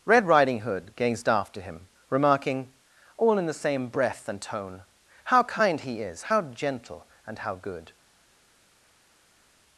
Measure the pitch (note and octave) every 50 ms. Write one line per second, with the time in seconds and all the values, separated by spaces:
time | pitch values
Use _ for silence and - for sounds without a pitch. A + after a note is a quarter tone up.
0 | _ - A3 B3 G#3 E3+ D#3+ D3 C#3 C3 B2+ A2 G#2 A#2+ G2 F#2 E2+ - - -
1 | A#2+ A#2+ A#2 G#2+ - C3 A#2 G#2 G2 - - G#2 F#2 F#2+ - - F2+ _ _ _
2 | _ _ C3 C3+ D3 C#3+ C#3 C3+ - D3+ C3 C3 C3 A#2+ _ _ _ _ _ _
3 | _ - _ - A3+ A3+ G#3+ G3 F3 D#3+ C#3+ - - D3+ C#3+ C3 B2+ A#2+ - C#3
4 | B2+ A2 - - - - G#2 F#2+ - - - G#2+ G2 F#2+ F#2 F#2+ F#2+ _ _ _
5 | _ _ _ - _ - B3+ B3+ A#3+ - - A3 A3 G3 D#3+ C3 - C3+ A#2+ G#2+
6 | A2 F#2 E2 E2+ - - A3 G#3+ F3+ C#3 A#2+ - D3 C#3+ C3+ A#2+ - - - -
7 | - _ - _ _ A2 A2 G#2+ - A2 F#2+ F#2 - G2+ F2+ E2 E2 - _ _
8 | _ _ _ _ _ _ _ _ _ _ _ _ _ _ _ _ _ _ _ _
9 | _ _ _ _ _ _ _ _ _ _ _ _ _ _ _